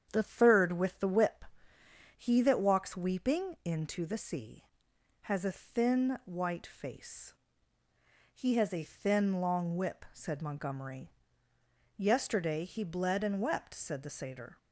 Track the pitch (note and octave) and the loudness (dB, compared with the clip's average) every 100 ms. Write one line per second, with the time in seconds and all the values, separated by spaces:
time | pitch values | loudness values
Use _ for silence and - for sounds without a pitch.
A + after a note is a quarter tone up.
0 | _ G#3+ G#3 - A#3 G#3+ F3 F3 F#3 - | _ -2 -2 6 8 8 4 0 -2 0
1 | G3 F#3+ G3+ - - - - - - - | 0 4 2 2 -20 -20 -20 -20 -20 -20
2 | - _ - A#3+ B3 A3 G3 F#3+ - F#3 | -20 _ 2 4 4 4 4 2 0 -4
3 | F3+ F#3 - D#4+ F#4+ - E3+ D#3+ D#3 - | -2 0 0 0 -2 -6 -4 -4 -4 -6
4 | E3 G#3+ - D3 A2 B2 _ _ _ _ | -6 -6 -6 -8 -8 -18 _ _ _ _
5 | _ _ - G3 F#3+ - - - A#3+ B3+ | _ _ -4 -2 -2 -6 -6 0 2 2
6 | B3+ C4 - F3 F3 F3 - - C3 - | 0 -2 -8 -4 -4 -4 -10 -12 -12 -10
7 | - - - _ _ _ _ _ _ _ | -18 -18 -20 _ _ _ _ _ _ _
8 | _ _ _ _ B3+ A#3+ G#3 F3 D#3 - | _ _ _ _ 2 2 2 -2 -8 -2
9 | G3 G#3 G3+ F#3 F3+ F3+ F3 E3+ F#3 - | 2 4 4 2 0 0 0 -2 -2 -4
10 | - - - C#3+ D#3 C#3+ C#3+ C3+ C3+ C3 | -18 -10 -6 -4 -4 -6 -6 -6 -10 -12
11 | D3 _ _ _ _ _ _ _ _ - | -16 _ _ _ _ _ _ _ _ -2
12 | G3 C4 - G#3 E3 D#3 F3 - F#3 F3 | 2 2 2 0 0 -4 -6 -6 -6 -2
13 | F3+ G3 G#3 G3 B3 E4 - - - C#3 | 0 0 -2 -2 -2 -2 -6 -16 -8 -8
14 | C#3+ - C3 C3 A#2+ - _ | -8 -10 -10 -10 -14 -18 _